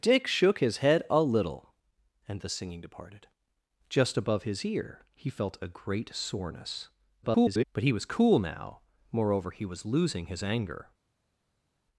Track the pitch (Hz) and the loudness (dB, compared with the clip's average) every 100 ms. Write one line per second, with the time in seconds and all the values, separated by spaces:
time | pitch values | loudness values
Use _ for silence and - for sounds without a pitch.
0 | 220 254 - - 185 202 123 - 139 165 | 6 4 4 4 4 4 0 2 4 4
1 | - 151 151 113 87 69 - _ _ _ | 4 2 4 2 2 -6 -16 _ _ _
2 | _ _ - 101 98 - 92 85 85 - | _ _ -10 -8 -8 -8 -8 -10 -14 -16
3 | 90 104 - _ _ _ _ _ _ 143 | -18 -20 -20 _ _ _ _ _ _ 2
4 | 127 - 107 104 - 98 208 190 - - | 2 0 0 -2 -2 -4 -4 -4 -6 -14
5 | _ _ 139 - 101 - 87 - - 101 | _ _ -10 -4 -6 -4 -12 -10 -4 -4
6 | - - - 104 87 80 - - - _ | -4 -8 -8 -6 -6 -8 -12 -12 -14 _
7 | _ _ - 113 233 202 - - 196 107 | _ _ 0 4 4 2 0 0 0 0
8 | - - 233 165 85 - 50 - _ _ | -2 2 4 4 2 -6 -12 -14 _ _
9 | _ 113 107 101 90 - 101 87 107 139 | _ -2 0 0 -2 -8 -10 -8 -2 0
10 | 175 90 82 90 101 117 95 64 - _ | 0 -2 -8 -6 -4 -2 -4 -8 -14 _
11 | _ _ _ _ _ _ _ _ _ | _ _ _ _ _ _ _ _ _